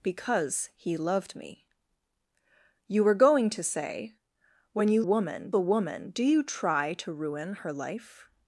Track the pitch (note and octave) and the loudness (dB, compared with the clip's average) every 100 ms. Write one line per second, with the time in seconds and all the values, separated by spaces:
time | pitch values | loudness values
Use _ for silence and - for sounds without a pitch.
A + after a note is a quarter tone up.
0 | G3 F3 - A3+ C#3+ - - _ F3 E3 | -4 -4 -2 0 0 -4 -8 _ -6 -2
1 | D#3+ F#3+ F#3 D#3 D2+ - _ _ _ _ | 0 -2 -4 -16 -16 -20 _ _ _ _
2 | _ _ _ _ _ _ _ _ _ G#3 | _ _ _ _ _ _ _ _ _ 4
3 | G#3 G3+ C4 D4 A3 - E3 D#3+ D3 - | 4 8 6 6 2 -2 -4 -4 -6 -8
4 | A3 _ _ _ _ _ _ G#3+ G#3 G#3+ | -12 _ _ _ _ _ _ 0 2 4
5 | F3+ G#3+ E3+ - - F#3+ F3+ A3 E3+ - | 4 2 0 -6 -2 0 2 0 0 -6
6 | G3+ G#3 C4 D#4 D4 - F#3 D3+ D3 F3 | -8 -2 2 2 0 -4 0 0 -2 -6
7 | - D3+ D#3 D3 E3 G3+ E3+ C#3+ C3 A3 | -10 -6 -6 -6 -8 -8 -8 -8 -8 -8
8 | - - - _ | -12 -20 -20 _